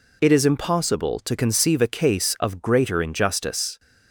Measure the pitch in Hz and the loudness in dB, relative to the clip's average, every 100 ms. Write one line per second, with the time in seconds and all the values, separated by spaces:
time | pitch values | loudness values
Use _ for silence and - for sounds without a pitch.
0 | _ _ 151 147 139 143 - 175 160 87 | _ _ 4 6 4 0 -2 -2 0 -2
1 | 80 57 - 120 117 110 165 156 117 - | -2 -4 -6 -2 -2 0 0 2 0 2
2 | 156 95 - - 107 95 110 123 127 87 | 0 0 -2 -4 -4 -4 0 2 2 -2
3 | 80 78 98 - - - - - _ _ | -2 -2 -2 -2 -6 -6 -8 -10 _ _
4 | _ | _